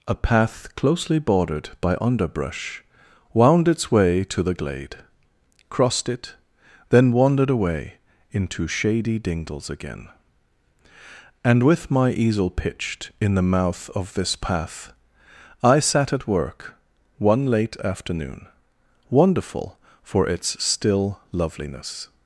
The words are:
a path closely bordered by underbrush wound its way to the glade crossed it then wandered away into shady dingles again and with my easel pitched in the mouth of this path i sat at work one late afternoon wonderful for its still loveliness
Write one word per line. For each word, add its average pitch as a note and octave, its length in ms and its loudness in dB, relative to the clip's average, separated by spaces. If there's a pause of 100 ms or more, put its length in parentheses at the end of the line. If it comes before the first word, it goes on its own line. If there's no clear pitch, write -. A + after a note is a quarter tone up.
a A#2+ 80 -2
path - 600 0
closely D#3+ 440 0
bordered F2 500 0 (100)
by F2+ 220 0
underbrush F2+ 840 -4 (520)
wound D#3 320 6
its - 240 0
way F#2+ 340 4
to - 160 -4
the F2+ 140 0
glade C#2 400 -8 (760)
crossed - 400 0
it - 240 -10 (560)
then B2 220 6
wandered C3+ 400 2
away F2 460 -2 (340)
into F2 360 -4
shady A2 520 -2
dingles D#2+ 500 -6
again C#2+ 400 -12 (1400)
and A#2+ 160 4
with D3+ 300 2
my B2+ 220 2
easel G#2 360 0
pitched - 600 -6 (100)
in G2+ 140 2
the F#2 100 2
mouth F#2 460 0
of F#2+ 240 -8
this F#2 200 -2
path - 560 -6 (680)
i C3 180 6
sat C#3+ 320 0
at C3+ 160 -4
work - 480 -4 (440)
one G#2+ 260 2
late A2 360 0
afternoon E2+ 680 -6 (640)
wonderful - 680 2 (240)
for - 260 0
its - 360 -6
still G2 580 -2 (100)
loveliness D2+ 760 -8 (180)